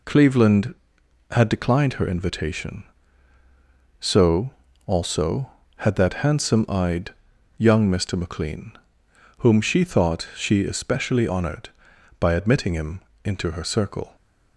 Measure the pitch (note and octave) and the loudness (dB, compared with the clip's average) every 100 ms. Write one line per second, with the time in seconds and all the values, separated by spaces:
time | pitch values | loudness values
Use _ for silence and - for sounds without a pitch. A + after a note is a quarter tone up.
0 | - D3 C#3+ C3 A2 G#2 G#2+ - _ _ | 2 4 4 6 6 4 2 -10 _ _
1 | _ _ _ B2 G#2+ A2 - B2+ C#3 - | _ _ _ 0 2 0 2 2 2 0
2 | F#2+ F2+ F#2 - D#2 - - - - _ | -4 -2 -4 -4 -6 -6 -12 -14 -20 _
3 | _ _ _ _ _ _ _ _ _ _ | _ _ _ _ _ _ _ _ _ _
4 | - A2 F2 E2 C3 _ _ _ - F2+ | 0 4 4 2 -2 _ _ _ -2 -2
5 | E2+ - D#2+ G#2+ C3+ _ _ - A2 G2 | -2 -2 -2 -4 -8 _ _ -4 -2 2
6 | F2+ - C#3+ D3+ - A2+ G#2+ F#2+ F2+ F2 | 0 0 -2 0 0 0 0 -2 -2 -2
7 | G2 _ _ _ _ _ A2 A2 G#2 F2+ | -8 _ _ _ _ _ 4 4 4 0
8 | - F#2+ E2+ - D#2 D#2 A2+ - _ _ | -2 -6 -6 -6 -8 -8 -16 -20 _ _
9 | _ _ _ _ - A2 - F3+ F3 - | _ _ _ _ 4 4 2 0 0 2
10 | E2+ E2 - - - G2+ G2 - - C3 | 0 -2 -10 -10 0 0 0 -6 -6 -6
11 | - B2+ G#2 F#2 E2 D#2+ - _ _ _ | -2 0 0 -2 -4 -8 -16 _ _ _
12 | _ _ F2 E2+ G#2 C3+ G2+ E2 D#2 F#2 | _ _ 0 0 2 0 0 -4 -6 -10
13 | _ _ - F#2 F2 D#2+ - - G2 - | _ _ -8 -6 -6 -6 -4 -2 -2 -6
14 | - _ _ _ _ | -12 _ _ _ _